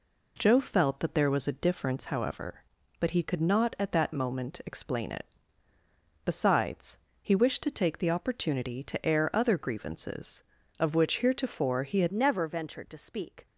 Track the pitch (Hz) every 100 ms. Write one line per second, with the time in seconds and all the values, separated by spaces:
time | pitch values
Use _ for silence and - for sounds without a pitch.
0 | _ _ _ - 202 254 - 202 143 -
1 | 156 160 143 139 143 131 175 - 135 131
2 | - 135 113 - - - _ _ _ _
3 | 165 175 - 165 165 208 226 - 202 170
4 | 156 147 127 131 127 - - - - 123
5 | 87 - - _ _ _ _ _ _ _
6 | _ _ - - 208 147 90 - - -
7 | _ _ - 196 254 - 302 - 175 -
8 | 170 170 - 240 - 135 123 123 143 -
9 | - 156 156 - 254 180 - 107 - 82
10 | - - - - _ _ _ _ 160 160
11 | 160 - 247 262 254 - 135 127 139 196
12 | 175 202 277 196 160 165 156 - - 156
13 | - 226 165 - -